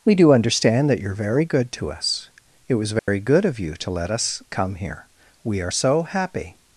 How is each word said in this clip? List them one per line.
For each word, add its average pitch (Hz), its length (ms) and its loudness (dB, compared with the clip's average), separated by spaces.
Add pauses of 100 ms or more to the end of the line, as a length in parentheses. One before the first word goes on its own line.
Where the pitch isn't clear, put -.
We 214 120 4
do 170 180 8
understand 120 560 2
that 123 100 2
you're 101 140 -6
very 107 320 -2
good 131 280 -2
to 76 180 -8
us - 380 -6 (380)
it 131 80 0
was 107 180 -2
very 101 260 -2
good 131 240 2
of 143 160 -4
you 80 160 -6
to - 160 -8
let 87 180 -4
us - 400 -4
come 95 260 -4
here. 85 340 -10 (340)
We 104 160 -4
are 90 120 -4
so 143 320 0
happy!" 160 560 -6 (180)